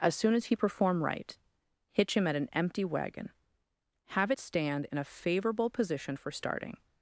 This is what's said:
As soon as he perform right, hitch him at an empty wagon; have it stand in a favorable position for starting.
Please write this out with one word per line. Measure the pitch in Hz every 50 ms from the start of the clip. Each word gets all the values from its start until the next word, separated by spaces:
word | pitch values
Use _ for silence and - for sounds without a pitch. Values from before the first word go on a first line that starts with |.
As | - 170 -
soon | - - 220 226
as | 233 -
he | - 240
perform | - - 202 - - 196 185 180 170 151
right, | 147 - - - - - _ _ _ _ _ _ _ _ _ _ _
hitch | _ - 208 - -
him | 214 190
at | 160 147
an | 147 143 -
empty | - 156 175 180 - - 196
wagon; | 175 151 147 147 - - - - - _ _ _ _ _ _ _ _ _ _ _ _ _ _ _
have | - - 190 196 202
it | 269
stand | - - - - 170 151 147 143 143 143 -
in | - 143
a | 143
favorable | - - - - 175 175 190 190 226 220 220 226 233
position | - - 226 170 156 135 - - 139
for | - - 143
starting. | - - - - - - - - - _ _ _ _ _